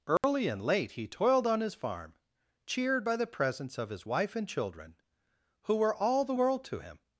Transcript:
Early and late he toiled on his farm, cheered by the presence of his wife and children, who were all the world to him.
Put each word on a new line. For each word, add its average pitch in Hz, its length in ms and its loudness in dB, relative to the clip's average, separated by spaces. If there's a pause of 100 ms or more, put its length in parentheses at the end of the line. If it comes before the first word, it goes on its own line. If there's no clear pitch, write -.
Early 262 400 4
and 101 160 -2
late 147 280 2
he 110 160 -6
toiled 254 380 4
on 226 160 2
his 220 140 -4
farm, 85 400 -6 (500)
cheered 254 380 0
by 226 120 2
the 226 120 0
presence 135 500 -2
of 113 120 -4
his 101 180 -8
wife 147 300 -2
and 214 120 -4
children, 82 480 -4 (680)
who 214 120 2
were 214 200 2
all 262 280 2
the 262 120 -2
world 262 340 2
to 92 140 -6
him. 78 200 -14 (200)